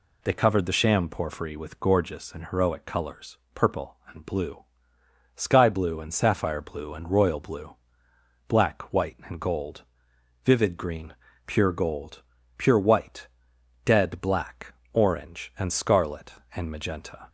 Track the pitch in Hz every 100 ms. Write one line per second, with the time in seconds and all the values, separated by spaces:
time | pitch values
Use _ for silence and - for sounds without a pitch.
0 | _ _ - - 110 104 87 - 110 104
1 | 82 - 82 - 80 76 78 - 95 92
2 | 78 78 - 80 82 90 92 76 - 87
3 | 76 - - - _ - 113 85 65 _
4 | - 80 80 95 80 - _ _ _ _
5 | _ _ _ - - 131 120 95 90 80
6 | 78 - 113 98 80 76 76 - 76 78
7 | 82 98 95 76 76 78 76 - _ _
8 | _ _ _ _ _ 110 87 - - 95
9 | 80 - - 82 92 80 73 - _ _
10 | _ _ _ _ - 127 104 85 87 82
11 | 80 - _ _ - - 98 87 87 73
12 | 73 - _ _ _ - - 113 98 107
13 | - - - _ _ _ _ _ - 110
14 | 90 90 95 95 - - - _ _ 117
15 | 101 80 78 82 - - 92 - - 98
16 | 78 76 - - _ - 82 78 87 78
17 | - - -